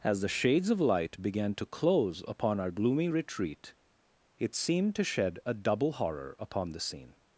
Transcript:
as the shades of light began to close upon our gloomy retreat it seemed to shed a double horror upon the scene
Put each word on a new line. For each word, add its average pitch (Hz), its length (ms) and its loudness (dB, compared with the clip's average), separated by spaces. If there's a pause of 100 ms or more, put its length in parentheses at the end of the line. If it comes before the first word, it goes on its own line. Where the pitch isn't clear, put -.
as 101 180 2
the 98 60 0
shades 156 440 2
of 208 100 2
light 95 400 2
began 104 340 0
to 104 100 -4
close 117 640 2
upon 104 320 0
our 92 120 -2
gloomy 123 360 2
retreat 156 680 -4 (640)
it - 180 -2
seemed 185 400 2
to 208 80 0
shed 95 420 0
a 123 80 -2
double 110 400 2
horror 76 460 -4
upon 95 320 -4
the 80 80 -8
scene 69 360 -10 (220)